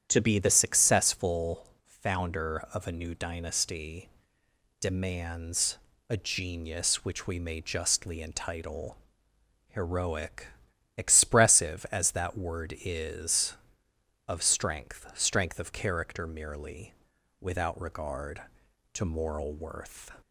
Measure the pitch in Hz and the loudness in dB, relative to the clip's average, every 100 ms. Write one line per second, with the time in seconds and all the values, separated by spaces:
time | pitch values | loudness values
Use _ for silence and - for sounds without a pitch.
0 | _ 127 107 104 113 - - - - 104 | _ 4 6 4 6 4 4 4 6 6
1 | - - 92 85 82 85 - _ _ - | 4 2 0 0 0 -4 -8 _ _ -8
2 | 101 92 87 80 80 80 - - 92 85 | -2 -2 -2 -2 -2 -4 -6 -6 -6 -6
3 | 85 82 87 85 85 - - 85 78 80 | -6 -6 -6 -6 -4 -2 -2 -4 -8 -12
4 | - _ _ _ _ _ _ _ 101 92 | -16 _ _ _ _ _ _ _ -2 0
5 | 92 90 85 85 82 85 - - _ _ | -2 -4 -6 -8 -6 0 0 -2 _ _
6 | _ 110 - - 90 85 80 82 - - | _ -4 -2 -4 -4 -6 -6 -2 0 0
7 | 98 - - 90 85 80 - 87 85 - | -2 -6 -4 -4 -4 -6 -4 -4 0 -2
8 | 90 80 80 - - 82 80 78 78 - | -2 -8 -6 -6 -6 -6 -8 -8 -10 -12
9 | _ _ _ _ _ _ _ - 87 90 | _ _ _ _ _ _ _ -6 -2 -2
10 | 90 78 78 - - - - _ _ - | -2 -2 -6 -10 -18 -20 -20 _ _ -8
11 | - - - 117 113 - 78 82 - 98 | 6 6 8 8 10 8 6 -6 -4 0
12 | 90 87 87 104 87 82 80 78 98 82 | 0 0 -4 -4 -4 -4 -6 -6 -4 -4
13 | 80 80 85 - - - _ _ _ _ | -4 -6 0 0 0 -6 _ _ _ _
14 | _ _ - 85 - - 95 73 - - | _ _ -6 0 2 2 0 -2 -10 -16
15 | - - - 107 85 - - - 110 85 | -16 -2 2 2 0 -4 -10 -4 -2 -2
16 | 82 - 82 80 76 76 76 76 98 _ | -4 -6 -8 -8 -8 -8 -10 -12 -16 _
17 | _ _ _ _ 92 90 85 - 82 - | _ _ _ _ -4 0 0 -2 -8 -6
18 | 76 69 71 - - - _ _ _ - | -4 -4 -6 -8 -14 -20 _ _ _ -4
19 | 95 80 80 76 73 76 80 78 - - | -2 0 -2 -2 -4 -6 -8 -10 -12 -16
20 | - - _ | -18 -20 _